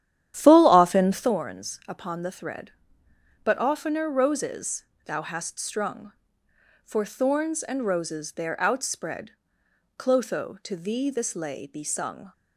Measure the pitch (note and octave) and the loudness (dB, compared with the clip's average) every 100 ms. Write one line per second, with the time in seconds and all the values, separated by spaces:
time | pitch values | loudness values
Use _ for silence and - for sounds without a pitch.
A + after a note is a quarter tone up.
0 | _ _ _ - C#4+ E4 D#4+ F3+ F3 G3 | _ _ _ 6 10 10 10 8 8 4
1 | F#3+ F#3+ C4 F#3+ B2 F2+ - - - - | 2 0 -2 -2 -6 -12 -12 -14 -14 -12
2 | F#3 E3+ E3+ - E3 - - _ _ _ | -10 -8 -8 -10 -12 -12 -16 _ _ _
3 | _ _ _ _ - G3+ B3 D4 D#4+ D4+ | _ _ _ _ -2 2 0 0 -2 -2
4 | D#4 C4 C4 D4+ D3+ - - - _ _ | 0 2 2 0 -4 -6 -8 -8 _ _
5 | - D3+ D3+ E3 E3 - - G#3+ G3+ - | -8 -8 -6 -8 -8 -8 -8 -4 -6 -6
6 | G3+ _ _ _ _ _ _ _ _ A3 | -18 _ _ _ _ _ _ _ _ -4
7 | G3+ - C4 C#4+ D#4+ D#4 - C4+ A3 F3 | -4 -2 0 0 -2 -6 -6 -4 -2 -2
8 | E3 D#3 D3+ - E3 - F3+ B3 - - | -4 -8 -10 -8 -6 0 0 0 -4 -8
9 | E3+ B2 - _ _ _ _ _ _ - | -8 -10 -12 _ _ _ _ _ _ -6
10 | B3+ B3+ G#3+ D#3+ - G3 - F3+ F3+ A#3+ | 0 0 0 -6 -6 -12 -12 -10 -6 -4
11 | C#4 C4+ A#3 F#3 D#3 C3 C#3 D3+ D3+ - | -4 -4 -6 -6 -8 -10 -12 -12 -8 -6
12 | C3 C#2 F#3+ _ _ | -6 -10 -18 _ _